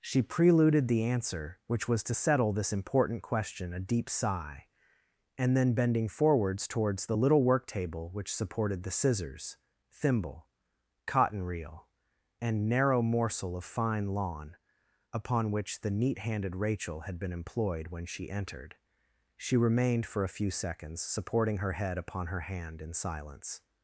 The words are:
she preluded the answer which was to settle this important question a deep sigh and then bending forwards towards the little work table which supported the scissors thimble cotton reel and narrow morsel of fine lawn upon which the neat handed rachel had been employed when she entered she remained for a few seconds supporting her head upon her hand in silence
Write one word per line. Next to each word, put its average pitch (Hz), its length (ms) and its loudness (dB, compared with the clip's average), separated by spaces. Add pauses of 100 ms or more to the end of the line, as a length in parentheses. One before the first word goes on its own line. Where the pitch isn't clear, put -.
she - 220 2
preluded 156 640 6
the 113 160 2
answer 95 640 -2
which 117 200 -2
was 117 160 2
to 117 120 -2
settle 123 400 4
this 101 180 0
important 104 500 2
question 92 520 -4
a 90 80 -4
deep 117 280 0
sigh 80 580 -4 (720)
and 127 200 4
then 127 160 4
bending 117 340 2
forwards 107 600 4
towards 104 400 0
the 110 120 0
little 135 280 6
work 127 220 4
table 85 460 -4
which 98 240 -6
supported 101 480 -2
the 95 80 -4
scissors 92 680 -2 (320)
thimble 92 600 -2 (580)
cotton 107 360 2
reel 82 440 -8 (540)
and 110 280 0
narrow 131 320 2
morsel 113 540 0
of 90 80 -6
fine 107 460 -2
lawn 87 480 -4 (560)
upon 113 400 0
which 104 260 -4
the 104 120 -2
neat 117 280 0
handed 101 380 -4
rachel 98 440 -2
had 90 160 -8
been 90 140 -4
employed 85 560 -4
when 85 180 -8
she - 240 -10
entered 90 460 -8 (600)
she - 180 -2
remained 117 500 4
for 98 200 -2
a 95 40 -2
few 101 220 -2
seconds 85 500 -6
supporting 107 580 -2
her 95 140 -2
head 92 240 -4
upon 87 300 -6
her 90 140 -6
hand 82 400 -10
in 80 120 -10
silence 76 680 -8 (240)